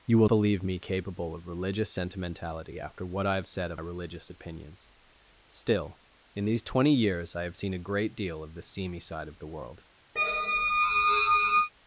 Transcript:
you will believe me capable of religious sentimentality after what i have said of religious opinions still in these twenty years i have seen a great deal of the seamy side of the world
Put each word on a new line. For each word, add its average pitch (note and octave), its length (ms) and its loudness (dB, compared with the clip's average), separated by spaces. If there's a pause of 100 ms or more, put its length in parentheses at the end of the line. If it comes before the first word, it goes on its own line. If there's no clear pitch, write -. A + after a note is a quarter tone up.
you A#2 120 8
will G#2+ 120 10
believe G#2 360 6
me F#2 160 -2
capable F2+ 560 -4
of E2+ 120 -12
religious F#2+ 440 -2
sentimentality F2 880 -6
after - 240 -8
what F#2+ 220 -2
i G2 80 2
have F#2+ 120 -2
said F2 240 -4
of E2 80 -6
religious F2 520 -8
opinions E2 640 -14 (560)
still F2+ 500 -2 (360)
in G2+ 100 -2
these A2 180 0
twenty C#3 320 4
years F#2+ 400 2
i F2 100 -4
have F2 120 -6
seen G2 180 -4
a F#2 40 -4
great G2+ 360 -2
deal E2 300 -6
of D#2 100 -14
the E2+ 80 -10
seamy F2+ 380 -6
side D#2 280 -8
of D2 100 -16
the D#2 100 -12
world D2+ 360 -12 (2000)